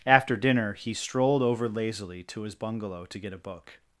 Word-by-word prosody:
After 130 -1 +7
dinner 115 -2 +2
he 115 +3 -7
strolled 130 +5 +2
over 120 -1 +1
lazily 105 -5 -5
to 110 - -10
his 105 -1 -9
bungalow 105 -5 -7
to 100 - -12
get 100 -1 -10
a - - -12
book. 95 -4 -15
110 Hz, 195 wpm, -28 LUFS, 100-120 Hz, -, After